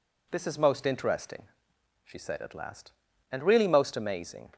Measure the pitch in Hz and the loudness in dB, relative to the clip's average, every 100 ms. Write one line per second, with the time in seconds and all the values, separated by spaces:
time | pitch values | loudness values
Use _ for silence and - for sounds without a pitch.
0 | _ _ _ 175 175 143 151 131 139 127 | _ _ _ -6 -6 4 4 4 -2 0
1 | 117 101 - - - _ _ _ _ _ | -2 -2 -4 -16 -18 _ _ _ _ _
2 | _ - - 78 58 80 - - - _ | _ -12 -8 -8 -8 -10 -12 -12 -20 _
3 | _ _ _ 131 160 233 202 147 139 127 | _ _ _ -2 4 4 6 6 4 -4
4 | 104 92 87 - - | -4 -6 -8 -14 -16